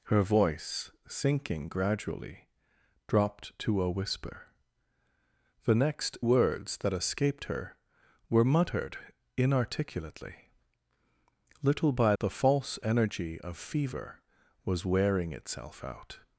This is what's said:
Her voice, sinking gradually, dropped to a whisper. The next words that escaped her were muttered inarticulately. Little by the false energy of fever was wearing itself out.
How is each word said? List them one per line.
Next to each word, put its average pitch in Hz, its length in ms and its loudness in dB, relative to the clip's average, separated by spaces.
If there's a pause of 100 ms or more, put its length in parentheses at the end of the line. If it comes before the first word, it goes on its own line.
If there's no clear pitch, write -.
Her 107 160 4
voice, 98 680 2 (160)
sinking 139 600 -2
gradually, - 800 -4 (600)
dropped - 520 0
to 101 220 0
a 90 100 0
whisper. - 560 -6 (1160)
The 113 120 4
next 139 440 0
words 117 580 2
that 95 160 -2
escaped 139 520 -2
her - 320 -6 (520)
were 113 160 6
muttered 131 520 0 (400)
inarticulately. 123 1000 -2 (1300)
Little 143 300 2
by 113 260 4
the 101 120 0
false 135 520 0
energy 107 580 0
of 87 180 -10
fever 131 640 -6 (440)
was 92 200 0
wearing 92 480 2
itself - 500 -12
out. - 360 -12 (200)